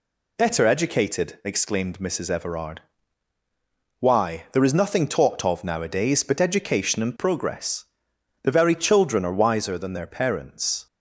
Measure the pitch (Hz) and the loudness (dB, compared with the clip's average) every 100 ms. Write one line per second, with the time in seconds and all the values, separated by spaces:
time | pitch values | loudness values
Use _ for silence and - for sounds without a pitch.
0 | _ _ _ - 233 233 110 139 170 - | _ _ _ 0 2 4 4 4 2 0
1 | 101 - 85 - 101 - - 98 92 87 | 0 0 -4 -6 -6 -4 -2 -2 -2 -4
2 | 92 - 87 85 87 82 80 85 _ _ | -6 -6 -4 -4 -4 -6 -8 -12 _ _
3 | _ _ _ _ _ _ _ _ _ _ | _ _ _ _ _ _ _ _ _ _
4 | 127 117 90 82 - 131 135 151 196 196 | 2 4 2 -6 -2 2 4 2 0 0
5 | 143 - 143 - 95 87 90 82 82 95 | 0 2 2 2 -2 -2 -4 -6 -4 -2
6 | 117 143 - 147 185 196 - 113 95 - | 0 0 -2 0 0 0 -2 -2 -2 -2
7 | 113 123 185 170 85 67 - - _ _ | -4 -2 -4 -2 -4 -6 -8 -8 _ _
8 | _ _ _ _ - 147 170 165 - 208 | _ _ _ _ 0 2 2 2 4 4
9 | 170 113 90 95 110 110 104 90 92 92 | 4 0 0 2 2 2 -2 -4 -6 -8
10 | 85 - 131 92 69 - - - - _ | -10 -4 -2 -2 -6 -8 -6 -6 -10 _